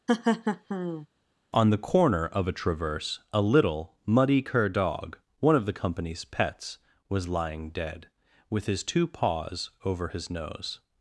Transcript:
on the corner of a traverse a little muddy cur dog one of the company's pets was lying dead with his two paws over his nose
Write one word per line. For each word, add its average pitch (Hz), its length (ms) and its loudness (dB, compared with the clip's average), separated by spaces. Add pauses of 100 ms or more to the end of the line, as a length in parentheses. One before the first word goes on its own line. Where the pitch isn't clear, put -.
(1600)
on 110 140 6
the 104 80 4
corner 113 480 4
of 92 220 -2
a 87 40 -2
traverse 78 680 -4 (120)
a 107 80 2
little 101 540 2 (120)
muddy 135 360 4
cur 117 260 0
dog 90 500 -4 (200)
one 156 160 4
of 117 120 2
the 101 60 -2
company's 82 520 -4
pets - 560 -4 (280)
was 92 200 -2
lying 80 420 -4
dead 80 380 -8 (420)
with 107 160 -2
his 98 160 -2
two 170 240 0
paws 85 640 -4 (140)
over 90 240 -2
his 82 240 -8
nose - 500 -8 (200)